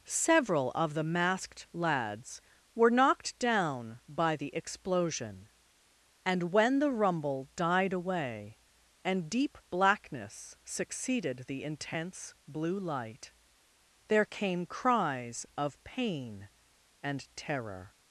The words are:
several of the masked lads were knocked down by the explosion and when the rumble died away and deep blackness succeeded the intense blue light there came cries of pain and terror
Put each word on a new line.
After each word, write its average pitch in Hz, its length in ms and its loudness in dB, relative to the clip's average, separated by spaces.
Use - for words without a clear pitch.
several 190 680 2
of 156 220 0
the 156 100 -2
masked 175 680 -2
lads 131 680 -2
were 233 160 8
knocked 262 480 4
down 143 680 0
by 160 280 2
the 143 200 -8
explosion 151 960 -4
and 180 260 0
when 226 280 6
the 294 120 2
rumble 156 640 0
died 185 380 2
away 143 640 -4
and 185 260 -2
deep 254 280 -2
blackness 180 960 0
succeeded 160 840 -4
the 135 160 -8
intense 160 680 -8
blue 165 320 -4
light 135 540 -8
there 214 180 6
came 180 400 -2
cries 147 800 0
of 143 260 -4
pain 127 640 -6
and 139 340 -6
terror 107 600 -6